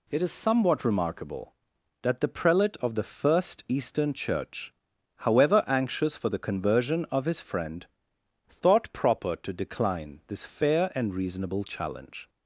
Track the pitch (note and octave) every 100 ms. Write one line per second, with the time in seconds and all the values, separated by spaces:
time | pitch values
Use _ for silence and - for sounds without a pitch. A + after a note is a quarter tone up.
0 | _ D#3 F3 - A3 A#3 G3 D3+ A#2+ G2+
1 | E2+ - D2+ C#2+ G#1 _ _ _ _ _
2 | B2 B2+ C#3+ - E3+ F3+ G#3 - B2 A2
3 | G2 - C#3+ E3 F3+ - - C3 - -
4 | D3 C#3 - D#2+ C2 - - _ _ _
5 | _ _ A#2+ A2+ D3 G#3 - C3 C3 -
6 | D#3 - A2 G2 - G2 G2+ A#2 B2 E3
7 | - C3+ C#3 E3+ - F#2 D#2+ E2+ - _
8 | _ _ _ _ _ _ F3+ A3 - -
9 | C3 A2+ F#2 E2 - F2 G2 - G#2+ F2+
10 | D2+ D2 _ G#2 - - D3 D#3+ F#3 C3+
11 | A2 F#2 F#2 F#2 F#2+ F#2+ G2+ - D#2+ C2
12 | C2+ - - _